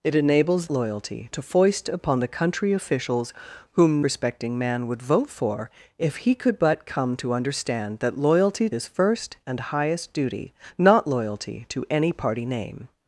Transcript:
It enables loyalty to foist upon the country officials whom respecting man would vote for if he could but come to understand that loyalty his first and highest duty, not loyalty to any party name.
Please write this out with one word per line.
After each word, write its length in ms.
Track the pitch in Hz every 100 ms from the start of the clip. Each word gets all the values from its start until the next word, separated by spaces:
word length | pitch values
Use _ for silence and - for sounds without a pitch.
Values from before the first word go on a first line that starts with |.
It 120 | 156
enables 520 | 151 143 147 151 180 165
loyalty 580 | 139 113 104 - 113 113
to 120 | -
foist 460 | - 180 196 202 -
upon 320 | 175 - 131
the 80 | 123
country 440 | - 170 - 202
officials 600 | 196 - 131 - 120 120 - - - -
whom 300 | - 165 151
respecting 540 | 143 - 120 - 117 120
man 300 | 123 120 120
would 140 | 120
vote 280 | 127 165 262
for 420 | - 117 104 110 _ - -
if 200 | 160 -
he 180 | 240
could 240 | 254 254 208
but 260 | 156 151
come 300 | - - 127 123
to 160 | 120
understand 680 | 123 127 139 - 117 104 107
that 180 | 123 110
loyalty 520 | 147 165 202 196 226
his 160 | 117 -
first 500 | - 190 226 - - -
and 140 | 123
highest 520 | 120 147 147 165 -
duty, 400 | - 131 101 - _ - -
not 300 | 185 220 156
loyalty 580 | 127 107 104 - 110 113
to 160 | 135 120
any 220 | 151 160
party 340 | - 123 113
name. 440 | 120 123 - - 123 _